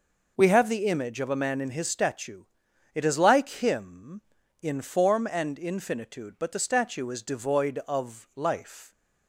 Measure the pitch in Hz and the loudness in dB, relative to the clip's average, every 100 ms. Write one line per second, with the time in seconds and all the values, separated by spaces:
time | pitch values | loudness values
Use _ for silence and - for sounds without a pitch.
0 | _ _ _ - 190 214 226 220 208 165 | _ _ _ 4 6 6 4 0 0 0
1 | 123 117 131 139 135 135 135 131 165 - | -2 -4 -4 -2 -2 -2 -4 -6 -6 0
2 | - - - 98 - _ _ _ _ 156 | -2 -2 -14 -16 -20 _ _ _ _ 0
3 | 151 143 185 269 277 - 247 127 95 90 | 0 6 6 6 2 -2 0 0 -4 -18
4 | 113 202 _ _ _ _ 160 139 - - | -16 -18 _ _ _ _ -6 -4 -2 2
5 | 185 220 226 170 151 143 170 190 - 117 | 4 4 0 -4 -4 -6 -6 -6 -6 -8
6 | 113 - 104 98 165 196 - 247 233 - | -8 -12 -14 -8 -6 -4 0 0 0 -6
7 | 123 123 113 131 127 143 143 135 - 139 | -6 -8 -6 -6 0 2 0 -4 -4 -4
8 | 123 113 _ - 165 107 - - - _ | -4 -14 _ -4 -2 -2 -8 -20 -20 _
9 | _ _ | _ _